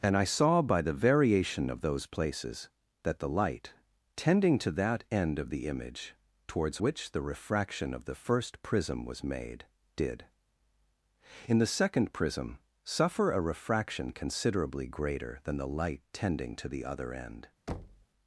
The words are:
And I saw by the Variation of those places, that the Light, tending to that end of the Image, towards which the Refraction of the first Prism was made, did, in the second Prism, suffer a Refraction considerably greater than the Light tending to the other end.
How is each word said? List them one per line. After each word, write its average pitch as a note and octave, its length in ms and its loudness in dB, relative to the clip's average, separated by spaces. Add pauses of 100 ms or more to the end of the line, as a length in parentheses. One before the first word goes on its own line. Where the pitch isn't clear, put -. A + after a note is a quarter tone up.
And G2 140 4
I G2 60 4
saw D#3+ 400 4
by G2+ 180 4
the D#2+ 120 0
Variation G#2 760 4
of B1+ 120 -6
those C#2+ 260 0
places, C2+ 640 -4 (340)
that D#2+ 160 0
the C#2+ 100 -2
Light, D#2 440 -2 (420)
tending F3+ 440 4
to - 120 0
that G#2 400 0
end E2 260 2
of C#2 140 -4
the C#2 160 -4
Image, B1 480 -6 (320)
towards D#2 340 0
which - 360 -2
the D#2+ 80 0
Refraction C#2+ 720 -2
of B1 100 -10
the B1+ 100 -6
first - 460 -2
Prism C2+ 440 0
was B1+ 180 -10
made, A#1+ 420 -6 (300)
did, B1+ 300 -2 (1200)
in A2+ 100 8
the A2+ 80 6
second - 460 2
Prism, C2 460 -2 (260)
suffer F3 460 2
a F#2+ 100 0
Refraction E2 680 -2
considerably C#2 760 -2
greater C2 580 -4
than D2 120 -2
the C2+ 100 -2
Light D2+ 360 -4 (100)
tending C2+ 440 -2
to D2 120 -8
the C2 160 -6
other B1+ 280 -6
end. A#1 360 -12 (760)